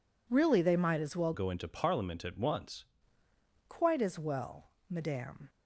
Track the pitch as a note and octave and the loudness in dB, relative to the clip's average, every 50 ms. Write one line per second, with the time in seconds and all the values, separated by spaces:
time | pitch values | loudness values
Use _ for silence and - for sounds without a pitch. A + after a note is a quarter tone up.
0 | _ _ _ _ _ _ A#3 C4+ E4 E4 C4+ F#3 D#3+ F3+ F3 E3+ F3+ E3 E3 D#3 | _ _ _ _ _ _ 4 4 6 6 6 6 6 4 4 4 4 2 2 0
1 | D#3 D3 - F3+ E3+ E3 D#3 - F#2+ F#2 F2+ F2 - D#2+ - - - E3 F3+ C3 | -2 -4 -2 0 0 0 0 0 0 -2 0 -4 -6 -8 -4 0 0 2 2 0
2 | G2 F2+ E2+ F2 - F2+ F2 F#2 A2 D3 E3 G#2 - - - - - _ _ _ | 0 -2 -4 -6 -6 -8 -6 -2 -2 -2 -2 -2 -6 -10 -16 -16 -18 _ _ _
3 | _ _ _ _ _ _ _ _ _ _ _ _ _ _ - - E4 E4 D#4+ C#4 | _ _ _ _ _ _ _ _ _ _ _ _ _ _ -4 0 0 2 2 2
4 | A3+ F#3 F3+ E3+ D3+ D#3 C#3 C3 A#2+ - - - - _ _ _ _ _ F3+ E3+ | 0 -2 -2 -4 -4 -4 -4 -4 -6 -8 -12 -16 -20 _ _ _ _ _ -8 -4
5 | D#3 D#3+ C#3+ B2 B2 - - - C#3 C3+ _ _ _ | -4 -4 -4 -4 -6 -10 -14 -16 -18 -20 _ _ _